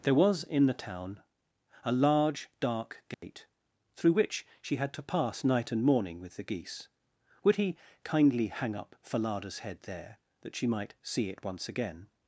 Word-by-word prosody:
There 135 -2 +5
was 185 +1 +6
in 145 -5 +4
the 130 - +4
town 90 -1 -10 0.6
a 115 - 0
large 150 +3 +4
dark 115 -1 -3
gate, - - -14 0.5
through 170 0 +5
which 215 +2 +1
she 145 - -3
had 140 +1 -3
to 150 - -9
pass 170 +3 -1
night 125 -3 +2
and 115 -1 0
morning 110 -12 +3
with 90 0 -14
the - - -7
geese; - - -8 0.6
would 205 +1 +6
he 190 -5 0 0.3
"kindly 140 -8 +4
hang 105 +3 -4
up 105 - -10
Falada's 105 -5 -3
head - - -10
there, - - -12 0.2
that - - -12
she 125 - -1
might 105 -4 -2
see 115 -6 -2
it 95 - -12
once 95 -3 -6
again?" 100 -6 -5
125 Hz, 175 wpm, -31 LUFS, 105-150 Hz, 0.6 s, was